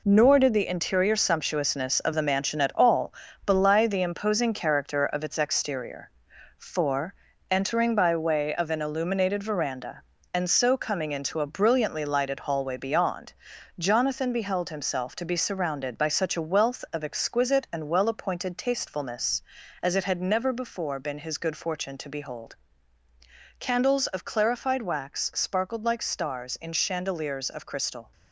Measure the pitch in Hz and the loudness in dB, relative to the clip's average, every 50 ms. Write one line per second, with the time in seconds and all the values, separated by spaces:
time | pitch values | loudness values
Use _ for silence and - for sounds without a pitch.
0 | - 202 202 208 233 269 285 277 262 262 214 214 185 - 185 175 - - 196 185 | 4 6 8 8 10 10 8 8 6 6 4 2 0 0 -2 -4 -2 0 2 2
1 | 185 208 220 208 - - 170 160 - - 156 151 143 - - 143 131 131 - - | 4 2 2 0 2 2 0 0 0 -2 -2 0 0 0 -2 -2 -2 0 -2 0
2 | - 165 156 160 151 147 139 135 131 - - 151 143 131 - - 247 240 180 127 | 0 0 0 0 0 2 0 0 0 -2 0 0 0 0 4 4 6 6 6 2
3 | 131 - - - - - - _ - - 196 190 190 196 202 214 226 220 202 190 | -2 -6 -10 -18 -20 -20 -20 _ 0 2 2 4 6 6 6 6 4 2 2 0
4 | 180 175 170 - - 208 214 208 240 233 214 - - 156 151 143 139 - - 143 | -2 -2 -2 -2 0 0 0 2 0 0 -2 0 0 2 2 2 0 0 0 0
5 | 143 - - 147 156 147 - 160 151 - - - - - 139 127 120 117 - - | 0 0 0 -4 -4 -4 -2 -2 -2 0 -2 -4 -2 -2 -4 -6 -6 -8 -12 -14
6 | - - _ - _ _ - - - - - _ - - - 190 165 143 135 135 | -16 -20 _ -20 _ _ -20 -20 -20 -20 -20 _ -20 -4 0 0 2 2 2 0
7 | 156 190 - _ - _ _ _ _ _ 190 190 196 - - 233 233 233 226 214 | -2 -4 -10 _ -20 _ _ _ _ _ 0 2 2 2 2 2 2 4 4 4
8 | 185 170 170 165 160 165 156 151 147 151 - - 170 151 160 156 151 151 151 160 | 4 4 4 2 2 2 2 2 0 0 0 -2 0 -2 -2 -2 -2 -2 -2 -2
9 | 170 175 190 190 185 185 202 208 196 214 208 185 156 139 131 131 120 120 - - | 0 0 2 2 2 2 0 -2 -2 -2 0 0 0 -2 -2 -6 -8 -12 -12 -14
10 | - _ _ _ _ _ - 180 180 175 - - 247 240 262 254 - - 208 175 | -20 _ _ _ _ _ -2 -2 0 2 2 4 4 4 2 2 0 -2 -2 -2
11 | 156 151 147 139 139 - - 160 147 151 - - 196 226 254 262 233 143 107 156 | 0 -2 -2 -4 -4 -4 -2 -2 -2 -2 0 2 4 4 4 4 2 0 -2 -4
12 | 147 143 143 143 139 135 139 - - - 139 139 135 135 127 127 - 135 143 165 | -2 0 2 0 2 0 -4 -4 -2 -2 0 0 0 -2 -4 -4 -2 2 2 4
13 | 180 139 98 - 73 - - _ - - - - - - - - 160 185 208 233 | 4 2 0 -4 -10 -16 -20 _ -20 -20 -20 -20 -20 -16 -10 -4 0 2 4 4
14 | 254 269 254 - 262 254 233 240 202 190 196 180 175 - 160 151 - - - 131 | 4 2 0 0 -2 0 0 -2 -2 0 -2 -2 -2 -4 -6 -6 -4 -2 -2 -2
15 | 123 131 - - 175 160 175 165 - - 202 190 185 160 151 143 131 127 117 - | -4 -4 -6 -8 -4 -2 -2 -2 -2 -2 -2 -2 0 -2 -2 -2 -4 -6 -2 0
16 | 151 156 - - 190 185 - 175 160 156 180 202 220 247 247 - - - - 160 | 0 0 2 0 0 0 0 -4 -2 2 2 4 4 2 0 -6 -10 -8 -6 -6
17 | 156 147 - - - - - 233 247 240 277 269 262 _ - 160 156 147 165 180 | -6 -6 -4 -4 -6 -2 0 0 2 2 2 0 0 _ -6 -6 -4 0 2 2
18 | 202 226 226 - - 196 180 180 - 185 180 - - 247 247 - - - - 151 | 2 2 0 -2 -4 -4 -4 -2 -4 -6 -6 -4 -2 -2 -2 -2 -4 -6 -4 -4
19 | 139 127 120 123 - - - - - - - - - - - - - 180 175 190 | -4 -4 -6 -4 -4 -4 -4 -4 -8 -12 -20 -20 -20 -20 -12 -4 -2 0 0 0
20 | 185 196 185 175 180 185 208 226 233 262 247 240 254 - - 185 165 147 139 135 | 0 0 -2 0 0 0 0 2 0 -2 -2 -2 -6 -8 -6 -6 -4 -4 -4 -4
21 | 139 147 143 147 147 160 151 - - 165 156 - - 165 156 - - 139 139 135 | -6 -6 -8 -6 -8 -8 -8 -2 -4 -4 -4 -2 -4 -6 -4 -4 -6 -10 -10 -10
22 | - 143 147 147 139 143 127 117 113 - - _ _ _ _ _ _ _ _ _ | -10 -8 -10 -8 -8 -8 -10 -10 -12 -16 -18 _ _ _ _ _ _ _ _ _
23 | _ _ _ _ - _ - - - - _ _ - - 247 247 254 269 277 277 | _ _ _ _ -20 _ -20 -20 -20 -20 _ _ -4 0 0 2 4 4 4 2
24 | 262 - - 185 - - - 220 208 226 247 240 - 269 262 262 226 180 160 147 | 0 -2 -4 -6 -8 -2 0 2 2 2 0 0 -2 -2 -2 0 0 -2 -2 -4
25 | 135 - - - - - - - - - - 185 190 - 233 220 214 233 233 233 | -4 -8 -8 -6 -6 -6 -4 -4 -4 -2 0 -2 -2 -2 -6 -4 -2 -2 -2 -2
26 | - - - - 175 147 131 123 123 127 - - - 165 165 - - - 185 180 | -4 -6 -4 -2 -2 -4 -2 -6 -6 -8 -10 -8 -8 -6 -2 -2 -2 -2 -2 -2
27 | 185 190 180 156 156 147 139 135 131 - - 156 - - - 139 - - - 120 | -2 -2 -2 -2 -2 -4 -4 -4 -6 -8 -8 -10 -10 -8 -6 -6 -6 -6 -8 -10
28 | 110 - _ _ _ _ | -16 -16 _ _ _ _